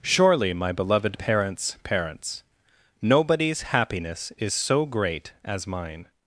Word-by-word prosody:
Surely, 180 - +5
my 90 +1 -2
beloved 105 +3 0
parents 100 -5 0
parents, - - -4 0.6
nobody's 155 +6 +4
happiness 90 -7 -2
is 105 -2 -2
so 145 +3 +2
great 105 - -3
as 100 -4 -5
mine! 85 -3 -9
105 Hz, 115 wpm, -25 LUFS, 90-135 Hz, 0.6 s, Surely